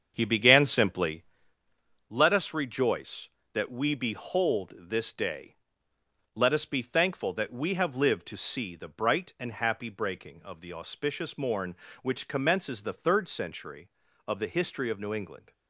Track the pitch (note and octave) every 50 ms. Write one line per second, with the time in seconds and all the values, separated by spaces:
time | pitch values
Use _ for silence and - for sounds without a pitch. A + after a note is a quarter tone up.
0 | _ _ _ - A2+ G2+ A#2 G#2 G#2+ B2 C3 C#3+ D3 - - - A2 F#2 - F2+
1 | F2 D#2+ D#2+ E2 _ - _ _ _ _ _ _ _ _ _ _ _ _ _ _
2 | _ _ G#2+ B2 D3+ E3+ G3 G3 - - - D#3 C#3+ A#2+ - - C3 A#2 F#2+ D2+
3 | C#2 - - - - - _ _ _ _ _ G#2+ G#2 - B2+ A#2+ C#3+ D3 D3 C3+
4 | C3+ A#2 G#2 - - - - F#3 F#3 D#3+ A#2+ G#2 F#2 - - G#2+ F2 E2+ G#2+ A2+
5 | A2 - - - G#2+ F2+ D#2 C#2 C#2+ - _ _ _ _ _ _ _ _ _ _
6 | _ _ _ _ _ _ _ A2 B2 B2+ D3 D3 - - - C3 A#2+ - - E3
7 | F3 F#3+ - - - F#2+ F2 A2 G#2+ - A#2+ A#2+ D3 F3+ G3 F3 F#3 D#3+ B2 C3
8 | C#3+ C3+ A2 F2 - - G2 - - - - C3+ A#2 F#2 F2 - - E2 - -
9 | A2 A#2 C3 F3+ F3+ - _ - B2+ A#2+ A2 - A#2+ A2+ A2 - B2 A2+ G2+ -
10 | A2 G2 F#2+ F2 - F2 - - - G2 F2 D#2 E2+ F2 E2+ E2 E2 - - _
11 | - D3 C#3+ - E3+ D3+ - - C#3 B2+ A2 G2 F#2 F2+ F2 _ - - - -
12 | - B2+ C3 - - - - C#3 C3+ D#3 F#3 G3 - - B2+ G#2 G2+ A2 - _
13 | _ D#3+ F#3 G#3+ F#3+ - - - G#2 E2+ - - - D#2+ C#2+ D2 E2+ _ _ _
14 | _ _ _ _ _ - G#2+ G2 G#2+ F2+ - E3 F3+ - - - C3 A#2 G#2+ G2
15 | G#2 G#2 G#2+ A2 F#2+ D#2 C#2+ - _ - _ _ _